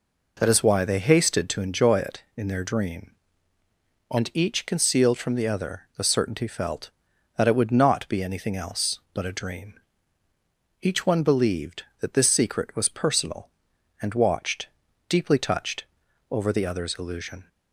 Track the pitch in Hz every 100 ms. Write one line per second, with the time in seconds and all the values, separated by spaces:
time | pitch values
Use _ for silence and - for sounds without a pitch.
0 | _ _ _ - 110 113 110 98 92 95
1 | 104 160 - - 87 - 95 90 123 101
2 | - - _ - 101 92 92 113 95 85
3 | 101 _ _ _ _ _ _ _ _ _
4 | _ 120 117 165 180 - - 175 - 135
5 | 123 120 - 123 110 101 87 - _ -
6 | 98 - - - 113 - 85 78 - _
7 | _ _ _ - 113 117 113 120 139 107
8 | - 101 92 95 110 95 85 - - -
9 | _ - 92 92 92 90 104 - _ _
10 | _ _ _ _ _ _ _ _ 185 185
11 | - 170 147 135 120 87 76 - - _
12 | - - 131 - 113 - - - - -
13 | 160 - - - - _ _ _ _ _
14 | 107 117 110 82 - - - _ _ _
15 | _ 175 - 143 - - - - - _
16 | _ _ _ 117 104 104 92 87 85 -
17 | 87 87 - 90 - _ _